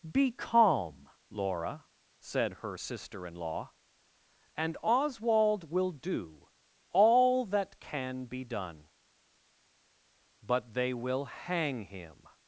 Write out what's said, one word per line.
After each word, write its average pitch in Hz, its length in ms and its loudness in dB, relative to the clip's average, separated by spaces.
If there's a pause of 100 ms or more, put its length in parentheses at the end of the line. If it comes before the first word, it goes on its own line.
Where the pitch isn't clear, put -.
"Be 262 220 2
calm, 101 800 2 (180)
Laura," 98 560 -2 (320)
said 113 480 -4
her 98 100 -4
sister 92 540 -10
in 85 80 -10
law, 85 380 -6 (800)
"and 160 260 -4
Oswald 220 880 2
will 185 220 0
do 123 600 -6 (400)
all 254 540 6
that 196 360 -2
can 131 440 -4
be 127 200 -8
done." 90 420 -6 (1500)
"But 117 320 0
they 127 200 0
will 127 320 -2
hang 147 580 -4
him." 87 420 -12 (240)